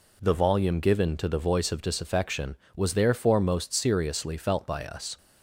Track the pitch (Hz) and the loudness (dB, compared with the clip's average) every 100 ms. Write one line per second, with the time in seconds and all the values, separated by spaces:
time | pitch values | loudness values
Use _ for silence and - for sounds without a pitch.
0 | _ _ 95 82 90 98 95 85 98 101 | _ _ 0 4 4 4 2 2 2 2
1 | 87 80 87 78 85 87 - 78 90 - | 2 0 -2 -2 0 0 0 -4 -4 -6
2 | 85 92 92 - 67 71 _ - 95 98 | -2 -2 -2 -6 -6 -10 _ -4 -2 2
3 | 110 120 120 107 90 90 - - 127 95 | 2 4 4 4 2 0 -2 -2 0 0
4 | 78 71 80 85 - 95 - 71 - - | 0 -4 -6 -4 -2 -2 -2 -8 -8 -10
5 | - - _ _ | -12 -14 _ _